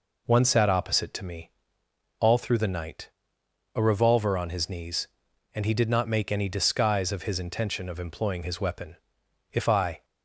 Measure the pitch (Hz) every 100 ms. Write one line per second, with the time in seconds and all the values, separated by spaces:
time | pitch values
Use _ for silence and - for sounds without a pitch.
0 | _ _ - 120 127 117 107 92 - -
1 | - - 92 85 - _ _ _ _ _
2 | _ _ 113 120 - 117 104 90 80 -
3 | - _ _ _ _ _ _ - 110 104
4 | 117 120 104 95 85 87 - 87 82 87
5 | - _ _ _ _ 107 104 110 110 117
6 | 113 110 104 101 98 92 - - 110 101
7 | 90 95 - 90 87 - 110 - 90 85
8 | 85 - 107 90 85 85 92 - 82 -
9 | _ _ _ _ _ 120 - 104 90 82
10 | _ _